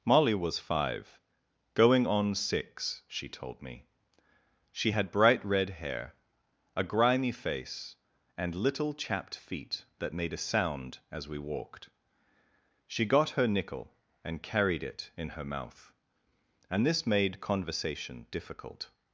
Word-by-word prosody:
Molly 150 -8 +7
was 85 -5 0
five, - - -2 0.6
going 125 +3 +8
on 105 -1 +2
six, 100 +1 -2
she - - -6
told 60 - -11
me. 60 -2 -13 0.9
She 110 - +1
had 100 -4 0
bright 115 +4 +7
red 100 -1 +2
hair, 80 -7 -6 0.6
a - - +2
grimy 125 +3 +4
face 65 - -6 0.4
and 85 -1 -3
little 140 +8 0
chapped 145 - -4
feet - - -6
that - - -4
made 85 -1 -2
a - - -5
sound 65 -3 -1
as 75 -3 -7
we 75 -1 -7
walked. 75 +1 -8 1.0
She 115 - +1
got 140 +7 +5
her 130 -3 +3
nickel 100 -5 -2 0.3
and 80 -2 -6
carried 100 -6 +2
it - - -8
in 80 -2 -5
her 75 -3 -8
mouth, 70 -2 -8 0.8
and 100 +5 +3
this 165 -1 +2
made 100 -3 +2
conversation 85 -10 -3
difficult. - - -9
100 Hz, 135 wpm, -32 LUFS, 80-115 Hz, 1.0 s, going